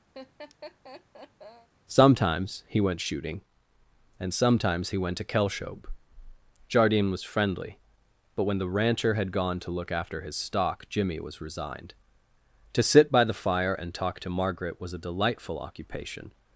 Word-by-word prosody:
Sometimes 105 -9 +5
he 110 - 0
went 90 -4 0
shooting - - -5 0.8
and 90 -1 -4
sometimes 110 -8 +2
he 100 - -2
went 90 -1 -3
to - - -5
Kelshope. 100 -4 -2 0.8
Jardine 110 -4 +4
was 90 - -5
friendly, 100 -4 -2 0.6
but - - 0
when 100 0 -1
the 95 -1 -3
rancher 110 +3 +1
had 100 -4 -2
gone 90 -2 -1
to 85 - -9
look 90 0 -6
after - - -4
his - - -8
stock - - -2
Jimmy 95 -6 -2
was - - -11
resigned. - - -9 0.8
To - - +4
sit 150 +6 +9
by 125 -3 +7
the 110 -3 -4
fire 95 0 0
and 85 -1 -7
talk 90 0 -4
to 95 - -8
Margaret 90 -1 -3
was 90 -1 -9
a 90 - -8
delightful 95 +7 -3
occupation. - - -11
95 Hz, 145 wpm, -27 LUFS, 90-110 Hz, 0.8 s, sit